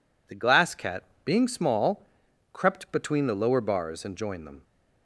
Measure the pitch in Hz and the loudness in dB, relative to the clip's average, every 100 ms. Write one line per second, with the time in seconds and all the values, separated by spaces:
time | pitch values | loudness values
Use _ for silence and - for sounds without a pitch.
0 | _ _ _ 101 117 139 175 - 98 92 | _ _ _ -4 4 4 4 -2 -6 -6
1 | _ _ - 202 254 - 160 107 139 202 | _ _ 0 2 2 0 0 2 2 0
2 | _ _ _ _ _ - 190 - - 151 | _ _ _ _ _ 0 0 0 -6 -6
3 | - 151 135 98 113 131 104 98 82 82 | -2 0 0 0 2 2 0 -2 -4 -8
4 | 101 90 107 92 76 69 _ _ _ _ | -10 -6 -6 -6 -10 -18 _ _ _ _